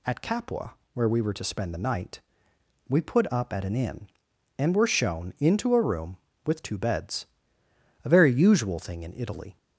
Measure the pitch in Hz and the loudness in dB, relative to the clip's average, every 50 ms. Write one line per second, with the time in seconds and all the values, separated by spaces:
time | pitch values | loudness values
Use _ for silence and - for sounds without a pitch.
0 | _ - 123 - - - 226 240 - - 92 - - - - _ _ _ _ 123 | _ -6 -6 -6 -6 -6 -6 -6 -6 -8 -8 -8 -8 -10 -14 _ _ _ _ 0
1 | 120 110 113 117 110 107 95 - - - - - 98 87 82 85 98 131 120 87 | 0 2 2 2 0 -2 -4 -4 -8 -8 -6 -4 -6 -4 -4 -4 -4 -4 -4 -4
2 | 92 - - - _ _ _ _ _ _ _ _ _ _ _ _ _ - 131 165 | -6 -8 -14 -20 _ _ _ _ _ _ _ _ _ _ _ _ _ 0 0 0
3 | - - - 240 220 - - 120 123 - - 98 95 95 107 127 127 90 - - | 0 2 0 0 0 0 -2 -4 -4 -2 -4 -4 -2 -2 -2 -2 -2 -4 -6 -10
4 | 101 - _ _ _ _ _ _ _ _ _ - 139 160 180 202 226 220 - - | -16 -20 _ _ _ _ _ _ _ _ _ -2 0 0 2 2 2 2 0 0
5 | - 98 82 82 87 90 - _ 143 156 196 208 - 247 240 240 208 131 92 80 | 0 -2 -2 -4 -8 -10 -6 _ 2 2 2 2 2 2 2 2 2 2 -2 -2
6 | 80 87 92 _ _ _ _ _ _ - 170 - - - 110 95 113 117 104 80 | -4 -8 -12 _ _ _ _ _ _ -4 -4 -4 -4 -8 -6 -2 0 0 0 -2
7 | 80 - - - - _ _ _ _ _ _ _ _ _ _ _ _ _ _ _ | -4 -6 -12 -12 -12 _ _ _ _ _ _ _ _ _ _ _ _ _ _ _
8 | _ - 156 185 175 139 120 127 160 208 214 139 120 98 87 82 - - 87 85 | _ 4 8 8 8 8 6 6 6 6 6 4 2 -2 -4 -4 -6 -8 -10 -8
9 | 82 85 - - 123 95 85 80 - 98 - _ _ _ _ | -10 -10 -8 -8 -8 -6 -6 -10 -10 -14 -16 _ _ _ _